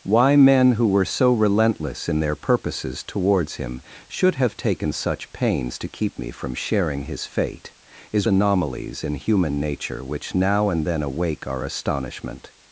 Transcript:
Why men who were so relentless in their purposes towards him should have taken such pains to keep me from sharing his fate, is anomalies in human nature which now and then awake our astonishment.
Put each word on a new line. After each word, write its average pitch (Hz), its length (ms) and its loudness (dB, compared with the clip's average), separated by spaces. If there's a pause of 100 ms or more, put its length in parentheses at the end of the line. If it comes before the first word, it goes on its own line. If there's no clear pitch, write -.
Why 123 320 4
men 135 380 8
who 113 140 2
were 95 180 4
so 127 260 2
relentless 107 760 0
in 78 120 0
their 76 140 0
purposes 78 680 -4
towards 92 520 0
him 64 280 -8 (240)
should - 280 0
have 131 220 -2
taken 90 340 -2
such - 400 -4
pains 76 460 -2
to - 140 -8
keep - 280 -4
me 58 120 -6
from 64 240 -8
sharing 76 500 -2
his 71 220 -8
fate, - 480 -4 (360)
is 107 180 0
anomalies 92 760 0
in 73 120 -4
human 78 440 0
nature 71 460 -4
which 71 280 -8
now 101 360 2
and 82 180 0
then 80 160 0
awake 73 440 -2
our 65 180 -4
astonishment. 65 880 -6 (180)